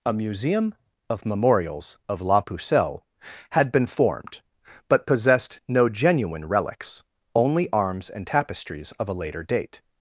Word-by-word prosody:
A 120 - 0
museum 130 - -1 0.4
of 110 -1 -5
memorials 105 -5 +1
of 100 -3 -4
la 100 +2 +4
Pucelle - - -1 0.5
had 135 -2 +3
been 130 -1 +4
formed, - - -1 0.5
but - - +4
possessed 130 -1 +3
no 125 -2 +4
genuine 110 - +1
relics, - - -3 0.3
only 150 +10 +3
arms 95 -3 0
and 100 -3 -10
tapestries 90 - -3
of 115 -3 -4
a 95 - -4
later 75 -4 -7
date. - - -4
110 Hz, 140 wpm, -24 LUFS, 95-130 Hz, 0.5 s, la